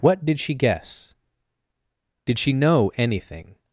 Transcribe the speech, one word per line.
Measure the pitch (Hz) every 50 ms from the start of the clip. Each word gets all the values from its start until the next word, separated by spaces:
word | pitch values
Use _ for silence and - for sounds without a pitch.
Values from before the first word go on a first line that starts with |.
What | 214 180 185 190 160
did | 156 156 143
she | - - 147
guess? | 131 135 120 95 - - - - - - _ _ _ _ _ _ _ _ _ _ _ _ _ _ _ _ _ _ _ _ _ _ _ _
Did | - 120
she | - - 143
know | 135 135 143 156 170 143 104 98 -
anything? | - 120 120 110 92 - _ - 82 82 87 95 _ _ _